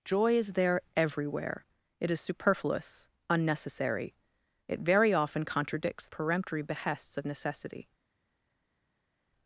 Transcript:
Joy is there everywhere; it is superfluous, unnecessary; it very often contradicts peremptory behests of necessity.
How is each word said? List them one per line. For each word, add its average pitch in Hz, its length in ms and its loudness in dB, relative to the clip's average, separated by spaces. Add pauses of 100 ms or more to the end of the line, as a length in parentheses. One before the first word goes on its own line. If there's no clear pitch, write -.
Joy 220 320 4
is 208 180 0
there 180 280 4 (160)
everywhere; 147 640 0 (360)
it 170 100 -2
is 165 100 0
superfluous, - 880 0 (220)
unnecessary; 151 880 0 (520)
it - 120 -4
very 196 340 4
often 156 300 0
contradicts - 640 -2
peremptory 160 540 -2
behests - 520 -6
of 143 100 -4
necessity. - 640 -6 (1600)